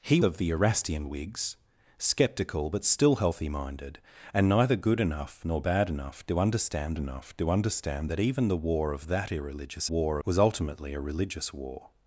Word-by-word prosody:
He 150 +3 +5
of - - +2
the 90 -4 -1
Erastian 80 -5 +1
Whigs, 75 0 -4 0.4
sceptical 75 -1 +2
but 105 -1 -4
still 140 +7 +7
healthy 85 -6 -1
minded, 70 -1 -8 0.3
and 100 -1 +4
neither 120 +6 +5
good 115 +1 +1
enough 75 -8 -3
nor 80 -2 -2
bad 95 +2 +1
enough 70 -2 -8
to 85 - -1
understand 90 -7 0
enough 65 -2 -8
to 85 - -1
understand 85 -7 -1
that 80 +4 -3
even 125 +2 +2
the 90 -5 0
war 80 -2 0
of 75 +3 -9
that 95 +1 -2
irreligious 75 +2 -5
war 80 -2 0
was 95 +1 0
ultimately 80 -9 +1
a 70 - -6
religious 80 +7 -3
war. 65 -2 -12
80 Hz, 175 wpm, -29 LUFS, 75-100 Hz, 0.4 s, still